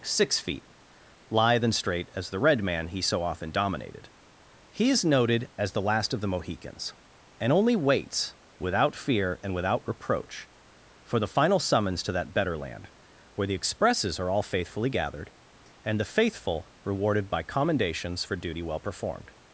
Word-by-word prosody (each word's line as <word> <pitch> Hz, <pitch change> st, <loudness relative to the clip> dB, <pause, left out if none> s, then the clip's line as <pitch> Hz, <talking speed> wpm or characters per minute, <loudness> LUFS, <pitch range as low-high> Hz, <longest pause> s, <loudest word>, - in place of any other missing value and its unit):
Six -, -, +3 dB
feet, -, -, -6 dB, 0.7 s
lithe 115 Hz, +2 st, +5 dB
and 115 Hz, -3 st, +3 dB
straight 90 Hz, -2 st, -1 dB
as 95 Hz, -2 st, -6 dB
the 95 Hz, -, -4 dB
red 145 Hz, -6 st, +5 dB
man 85 Hz, -3 st, -1 dB
he 95 Hz, +3 st, -6 dB
so 90 Hz, -, +2 dB
often 85 Hz, -2 st, -5 dB
dominated, 100 Hz, 0 st, -3 dB, 0.6 s
he 225 Hz, +5 st, +2 dB
is 250 Hz, -9 st, +4 dB
noted 120 Hz, -5 st, +4 dB
as 105 Hz, -1 st, -1 dB
the 110 Hz, -, 0 dB
last 105 Hz, +1 st, +1 dB
of -, -, -2 dB
the 105 Hz, -, -2 dB
Mohicans, 90 Hz, -3 st, -6 dB, 0.5 s
and -, -, +3 dB
only 225 Hz, +6 st, +5 dB
waits, 140 Hz, -10 st, +1 dB, 0.2 s
without -, -, +2 dB
fear 90 Hz, -3 st, 0 dB
and 100 Hz, -2 st, -4 dB
without 90 Hz, +1 st, -1 dB
reproach, -, -, -4 dB, 0.5 s
for -, -, 0 dB
the -, -, -1 dB
final -, -, +4 dB
summons 95 Hz, -4 st, +2 dB
to -, -, -3 dB
that -, -, -3 dB
better 90 Hz, -4 st, 0 dB
land 70 Hz, -4 st, -11 dB, 0.5 s
where 100 Hz, -, -1 dB
the 100 Hz, -, -1 dB
expresses 225 Hz, -, +2 dB
are 90 Hz, 0 st, -2 dB
all 100 Hz, +2 st, +1 dB
faithfully 105 Hz, +7 st, -2 dB
gathered 130 Hz, -, -4 dB, 0.5 s
and 110 Hz, 0 st, 0 dB
the 105 Hz, -, 0 dB
faithful 220 Hz, 0 st, 0 dB
rewarded 100 Hz, 0 st, 0 dB
by -, -, -1 dB
commendations 90 Hz, +1 st, 0 dB
for 100 Hz, -, -2 dB
duty 85 Hz, -1 st, -6 dB
well 80 Hz, -2 st, -5 dB
performed. -, -, -7 dB
100 Hz, 170 wpm, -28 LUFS, 90-115 Hz, 0.7 s, lithe